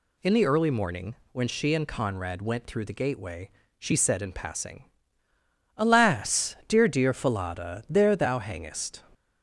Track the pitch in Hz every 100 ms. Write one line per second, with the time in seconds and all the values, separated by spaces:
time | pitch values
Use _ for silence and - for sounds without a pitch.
0 | _ _ 180 233 165 151 160 117 92 90
1 | 92 - _ 127 123 - 147 160 151 -
2 | 104 95 90 90 107 117 - 117 107 101
3 | 131 139 92 85 95 _ _ _ - 165
4 | - 95 98 - 82 - - - - _
5 | _ _ _ _ _ _ _ - 226 226
6 | 226 117 - - - - - 220 233 135
7 | 131 127 139 107 90 82 87 92 - 180
8 | 208 202 131 127 104 85 78 - - -
9 | _ _ _ _